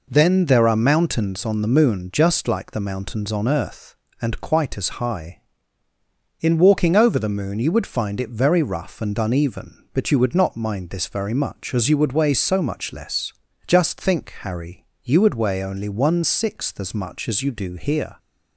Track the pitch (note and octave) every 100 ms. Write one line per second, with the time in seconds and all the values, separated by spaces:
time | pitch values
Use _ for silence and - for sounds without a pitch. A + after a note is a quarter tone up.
0 | _ C3 E3 F#3+ D#3+ B2 A2+ A2 A#2+ D#3
1 | E3+ - G2+ F#2 A2+ G#2+ G#2+ C3+ D3 G2
2 | F#2 - E3+ - - F#2+ - A2 G2+ F#2+
3 | G2 A2+ G#2 G#2+ A2 D3 F2+ - - _
4 | _ _ A#2 - - D#3+ D3 - - -
5 | A#2+ F#2+ E2 - _ _ _ _ _ _
6 | _ _ _ _ E3 E3 F#3 G3 E3 F#3
7 | A#3 C#3 G#2 G2+ G2 G2+ B2+ G#3 - C3
8 | G#2 G2+ B2+ A2 C3+ F3 B2+ F2 F2+ -
9 | G#2+ G#2 A2 C3 D3 - - - _ -
10 | - C3+ B2 E3+ F3+ A2+ A2 G2+ F2+ F#2
11 | - G2+ G2 A#2+ B2 - - B2 A#2 D3
12 | D3 C#3 D3+ C3+ - F#3+ C#3+ - - -
13 | - - - _ _ _ - F3+ E3+ -
14 | - E3+ - - G#2 F2+ E2+ F2 _ _
15 | - D#3 G#3 A#2+ G#2+ F#2+ F#2+ G2 G#2 G2+
16 | D3 F3 D#3+ - A3 - - - F#2+ G#2+
17 | F2+ - - E2+ C3+ A#2 F#2 F2 - D#3
18 | F2 - _ _ _